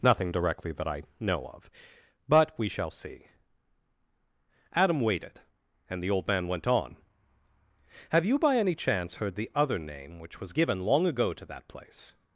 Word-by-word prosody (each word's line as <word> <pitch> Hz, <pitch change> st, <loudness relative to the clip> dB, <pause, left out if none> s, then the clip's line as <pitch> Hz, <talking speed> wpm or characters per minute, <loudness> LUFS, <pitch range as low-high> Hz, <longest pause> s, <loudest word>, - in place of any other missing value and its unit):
"Nothing 100 Hz, -8 st, +4 dB
directly 85 Hz, -1 st, -2 dB
that 80 Hz, +1 st, -6 dB
I 75 Hz, -2 st, -5 dB, 0.2 s
know -, -, -1 dB
of. -, -, -19 dB, 0.6 s
But 155 Hz, +1 st, +6 dB
we 110 Hz, -, -1 dB
shall -, -, -4 dB
see." -, -, -12 dB, 1.5 s
Adam 170 Hz, -5 st, +4 dB
waited, 110 Hz, -7 st, -1 dB, 0.5 s
and 90 Hz, -1 st, -5 dB
the 90 Hz, -, -3 dB
old 95 Hz, -2 st, 0 dB
man 95 Hz, -3 st, +1 dB
went 90 Hz, -2 st, -4 dB
on: -, -, +1 dB, 1.1 s
"Have 165 Hz, +2 st, +4 dB
you 265 Hz, +7 st, +3 dB
by 290 Hz, -5 st, +4 dB
any 195 Hz, -7 st, +2 dB
chance 90 Hz, -, -1 dB
heard 100 Hz, -3 st, -4 dB
the 110 Hz, +3 st, -5 dB
other 145 Hz, -5 st, +2 dB
name 75 Hz, +1 st, -12 dB
which 80 Hz, 0 st, -15 dB
was 95 Hz, -, -9 dB
given 115 Hz, -, +1 dB
long 140 Hz, -, +4 dB
ago 135 Hz, -9 st, +1 dB
to -, -, -15 dB
that -, -, -13 dB
place." -, -, -15 dB
100 Hz, 170 wpm, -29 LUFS, -, 1.5 s, But